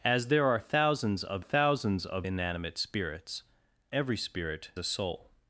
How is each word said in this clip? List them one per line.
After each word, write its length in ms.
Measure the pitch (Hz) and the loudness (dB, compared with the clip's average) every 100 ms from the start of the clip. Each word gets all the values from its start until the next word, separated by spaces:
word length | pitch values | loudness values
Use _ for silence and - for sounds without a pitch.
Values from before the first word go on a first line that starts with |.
As 240 | 123 123 120 | 4 2 4
there 180 | 151 | 4
are 140 | 139 113 | 6 2
thousands 640 | - 151 151 151 110 98 | 2 2 4 2 2 0
of 220 | - 95 | -2 -6
thousands 680 | - 143 147 143 107 95 | 0 2 4 2 2 0
of 220 | 87 95 | -2 -4
inanimate 540 | 92 92 90 85 85 - | -4 -2 -2 -2 -6 -6
spirits, 640 | - 107 85 80 - - _ _ _ _ _ | -4 -4 -4 -6 -10 -14 _ _ _ _ _
every 240 | 135 135 107 | -4 -2 -2
spirit 540 | - 90 82 78 - - | -4 -4 -4 -6 -10 -8
a 60 | |
soul. 480 | 85 - 95 - - _ | -6 -4 -4 -6 -12 _